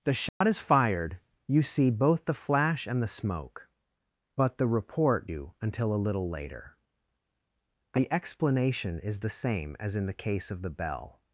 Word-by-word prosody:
The 140 - +2
shot 190 - +1
is 220 -3 +4
fired, 95 - +2 0.3
you 145 +3 +4
see 140 -2 +4
both 145 +8 +3
the 165 - 0
flash 145 +1 +1
and 120 0 -1
the 105 - +1
smoke, 85 - -5 0.7
but 130 -2 +1
the 130 - +2
report 115 0 +1
you 80 +1 -9
until 110 0 -2
a 105 - 0
little 100 -4 -2
later. 70 -3 -11 1.2
The 130 +1 +1
explanation 130 - 0
is 105 +4 -2
the 110 +2 -3
same 100 - +1
as 105 0 -2
in 100 -2 -2
the 95 - -8
case 100 -4 -2
of 95 -3 -8
the 95 - -5
bell. 70 - -8
110 Hz, 170 wpm, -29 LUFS, 95-135 Hz, 1.2 s, is